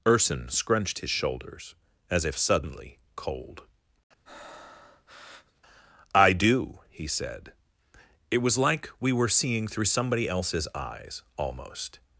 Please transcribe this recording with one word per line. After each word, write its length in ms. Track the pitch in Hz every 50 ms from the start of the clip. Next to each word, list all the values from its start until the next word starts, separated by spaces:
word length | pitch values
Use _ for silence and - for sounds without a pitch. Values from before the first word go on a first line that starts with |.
| _
Urson 420 | 113 117 110 - - 80 64 60 60
scrunched 500 | - - - - 113 107 101 - - -
his 120 | - -
shoulders 640 | - - - 69 64 62 - - - - - - - _ _ _ _ _ _ _
as 160 | 90 87 80
if 120 | 78 71
suddenly 600 | - - - 101 82 69 71 64 - - - - _ _ _ _
cold. 480 | - - 80 69 64 64 - - - - _ _ _ _ _ _ _ _ _ _ _ _ - - - - - - - - - - - - - - _ _ _ - - - - - - _ _ _ _ _ - - - - _ - - - _ -
"I 180 | 98 98 95
do," 480 | 95 90 98 110 123 127 - - - - - _
he 180 | - - 80
said. 460 | 76 - - 65 62 60 - - - - _ _ _ _ _ _ _ - - - _ _ _ _ _
"It 80 | 113 120
was 200 | 120 123 113 127
like 320 | 131 147 160 147 - - - _
we 120 | 123 131
were 160 | 127 120 120 107
seeing 380 | - - - 135 117 113 110
through 200 | 104 - 110 107
somebody 420 | - - 123 123 123 120 117 117 -
else's 400 | 90 92 90 - - 82 73 - -
eyes, 480 | 69 67 58 57 53 50 - - - _ _ _
almost." 640 | - 73 65 64 65 - 50 - - - - - - _ _ _